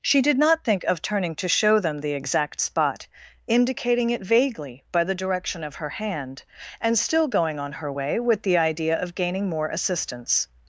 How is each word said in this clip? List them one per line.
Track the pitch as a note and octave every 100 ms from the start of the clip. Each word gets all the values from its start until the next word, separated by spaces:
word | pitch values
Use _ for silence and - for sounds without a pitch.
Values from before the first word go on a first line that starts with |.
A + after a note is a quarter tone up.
She | - C#4
did | C4+ C4+
not | D4+ D#4+
think | - F#3+
of | - F3+
turning | - G#3 F3
to | D#3 F3+
show | - G#3+ G#3+
them | F3 D3
the | D3
exact | C#3+ B2 D#3+ D3 -
spot, | - - D3 G2+ - - - _
indicating | - A#3+ B3 C4 A#3+ A#3+ A#3
it | A#3+
vaguely | F#3+ A3+ C#4 G#3 C#3 B2 _
by | F3
the | E3+
direction | F#3 F#3+ F#3 - F3
of | D3+
her | - D3+
hand, | - G#3+ D#3+ C3 C3+ - - - -
and | A3+ A3+
still | - D#4+ D#4
going | G#3 D#3+ D3
on | C#3+
her | C#3+ D3
way | C#3 C#3 G3+
with | A#3+ A3
the | G3 F3
idea | D#3+ D#3+ D#3+ E3
of | F3+
gaining | - F3 F#3 G3
more | D#3+ D#3
assistance. | E3 - F3 - B2 A#2 - - _